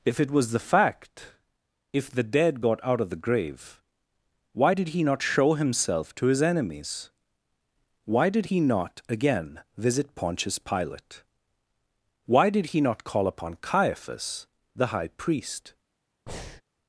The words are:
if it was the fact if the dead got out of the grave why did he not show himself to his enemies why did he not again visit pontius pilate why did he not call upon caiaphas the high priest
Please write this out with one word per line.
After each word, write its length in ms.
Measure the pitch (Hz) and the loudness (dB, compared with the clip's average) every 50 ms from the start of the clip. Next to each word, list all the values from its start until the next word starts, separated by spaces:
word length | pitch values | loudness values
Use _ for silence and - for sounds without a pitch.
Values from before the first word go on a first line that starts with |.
| _ | _
if 160 | - 131 - | 0 2 2
it 120 | 151 135 | 0 2
was 200 | 143 147 127 110 | 2 2 2 2
the 140 | 113 113 - | 0 -4 0
fact 680 | - - 190 208 135 - _ - _ _ - - - - _ _ _ _ _ _ _ _ _ _ _ - | 4 4 4 4 4 0 _ -20 _ _ -20 -20 -20 -20 _ _ _ _ _ _ _ _ _ _ _ -2
if 160 | 139 135 - | -2 -2 0
the 140 | - 127 117 | -2 -2 -2
dead 400 | 107 107 147 165 170 147 120 | 2 2 2 2 2 0 0
got 180 | 117 117 110 - - | 0 0 0 0 0
out 160 | 131 127 117 | -2 0 0
of 80 | 110 87 | 0 -4
the 140 | 85 80 | -4 -6
grave 600 | - 117 123 117 87 73 67 64 - - - _ _ _ _ _ _ _ _ _ _ _ _ _ _ _ | -2 0 0 0 0 -4 -8 -12 -18 -20 -20 _ _ _ _ _ _ _ _ _ _ _ _ _ _ _
why 200 | _ 107 131 165 | _ 2 4 4
did 180 | 190 190 190 160 | 4 2 -2 -2
he 140 | 165 175 | 0 0
not 200 | 160 143 139 135 | 2 2 2 0
show 320 | - - - - 135 147 160 | -2 0 2 4 4 4 4
himself 600 | 147 151 131 117 - - - 87 82 76 - - | 2 0 0 0 0 0 0 0 -2 -2 -6 -6
to 100 | - 123 | 0 2
his 160 | 127 131 135 | 2 2 4
enemies 640 | 151 170 175 170 123 87 76 73 - - - - - - _ _ _ _ _ _ _ _ _ _ _ _ _ _ _ _ _ _ _ | 2 2 2 0 -2 -4 -6 -10 -12 -12 -12 -12 -14 -16 _ _ _ _ _ _ _ _ _ _ _ _ _ _ _ _ _ _ _
why 240 | - 104 120 156 190 | -2 0 2 2 2
did 180 | 196 226 185 | 2 0 -2
he 160 | - 196 180 | 0 0 2
not 420 | 156 135 117 95 85 - _ - _ | 2 2 2 0 -2 -4 _ -20 _
again 520 | - 117 110 131 143 127 90 80 73 76 - - _ _ | -8 -4 0 0 0 0 0 -4 -8 -14 -20 -20 _ _
visit 380 | - 104 123 120 139 143 - _ | -2 -2 0 0 0 -4 -4 _
pontius 420 | - 92 85 87 - - 101 - | -6 -4 -4 -4 -4 -6 -6 -6
pilate 640 | - _ - 101 92 87 71 - - _ _ - - _ _ _ _ _ _ _ _ _ _ _ _ _ _ _ _ _ _ _ _ _ | -8 _ -4 -4 -2 -2 -4 -8 -14 _ _ -20 -20 _ _ _ _ _ _ _ _ _ _ _ _ _ _ _ _ _ _ _ _ _
why 240 | - 117 135 175 208 | 4 6 6 6 6
did 180 | 202 214 175 | 2 0 -2
he 140 | 147 - 160 | 0 0 0
not 220 | 143 127 110 - - | 2 2 0 -4 -8
call 240 | - - 107 98 | -2 0 0 0
upon 300 | 95 - - 85 82 85 - | 0 -2 -4 -10 -10 -10 -10
caiaphas 840 | - - - 190 190 127 85 - - - 60 58 - - - - - _ _ _ _ _ _ | -6 0 2 2 2 2 -2 -4 -10 -14 -12 -10 -10 -10 -10 -12 -14 _ _ _ _ _ _
the 140 | 113 127 | -2 -2
high 220 | 117 113 95 85 82 | -2 0 -4 -6 -6
priest 640 | _ - - - 160 120 - - - - _ - _ _ _ _ _ _ _ _ _ _ _ - - - - - - - _ _ _ _ _ | _ -8 -4 -2 -2 -2 -4 -8 -12 -12 _ -20 _ _ _ _ _ _ _ _ _ _ _ -14 -14 -12 -14 -16 -18 -20 _ _ _ _ _